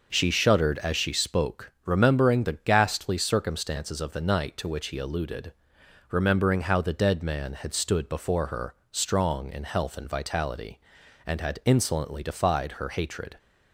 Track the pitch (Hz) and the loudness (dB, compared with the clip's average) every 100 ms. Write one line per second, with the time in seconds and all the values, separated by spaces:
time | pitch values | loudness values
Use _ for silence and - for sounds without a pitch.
0 | _ - 90 - 120 101 78 71 82 80 | _ 0 2 4 6 6 4 0 -2 -2
1 | - - - 92 69 - - _ - 90 | -2 -2 0 0 0 -4 -20 _ -2 4
2 | 123 135 127 120 95 76 - 107 107 - | 6 6 4 4 0 -4 4 6 6 0
3 | - 90 - 110 90 82 - 73 76 78 | -4 -2 0 0 0 -6 -4 -6 -6 -6
4 | 78 82 85 98 78 - 85 76 - 67 | -6 -2 0 0 0 -8 -6 -6 -6 -6
5 | 67 82 76 - - _ _ _ - - | -4 -4 -4 -8 -12 _ _ _ -20 -20
6 | _ 90 95 95 95 95 85 92 90 82 | _ 2 4 4 4 2 2 2 2 2
7 | 101 87 80 73 67 67 - - - 90 | 2 2 -2 -4 -6 -8 -6 -4 0 0
8 | 71 78 - 87 73 60 62 _ _ - | 0 -6 -2 -2 -2 -6 -8 _ _ -6
9 | - 95 90 69 67 - 73 95 76 - | 0 2 2 -2 -6 -10 -4 -4 -4 -8
10 | 67 69 71 85 73 60 53 - _ - | -8 -6 -4 -2 -2 -6 -12 -16 _ -20
11 | - - - 80 80 71 - 131 - 80 | -20 -16 -6 -4 -4 -2 4 4 4 -2
12 | 73 73 71 - 92 76 71 - 69 - | -4 -6 -8 0 2 2 -2 -8 -6 -4
13 | 78 - - - _ _ _ | -6 -6 -12 -14 _ _ _